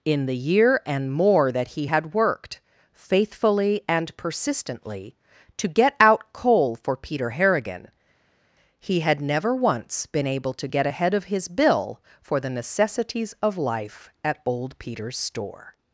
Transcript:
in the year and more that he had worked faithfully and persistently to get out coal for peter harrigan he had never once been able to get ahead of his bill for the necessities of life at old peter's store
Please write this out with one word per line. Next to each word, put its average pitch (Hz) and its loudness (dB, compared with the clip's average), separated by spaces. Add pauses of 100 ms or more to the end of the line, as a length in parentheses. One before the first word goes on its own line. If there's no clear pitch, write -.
in 143 2
the 131 -2
year 202 4
and 135 -2
more 160 4
that 123 -2
he 147 -4
had 156 0
worked - -2 (320)
faithfully 202 2
and 165 0
persistently 120 -6 (400)
to - -4
get 226 4
out 220 4
coal 160 2
for - -4
peter 131 -6
harrigan 131 0 (920)
he 185 0
had 156 0
never 156 -2
once 208 -2
been 143 -4
able 135 -4
to - -10
get 139 -2
ahead 175 -2
of 202 -2
his 190 -6
bill 165 0 (220)
for 143 -2
the 131 -6
necessities 214 -4
of 208 0
life 113 -6 (140)
at 151 -2
old 127 -4
peter's 117 -10
store 95 -10 (180)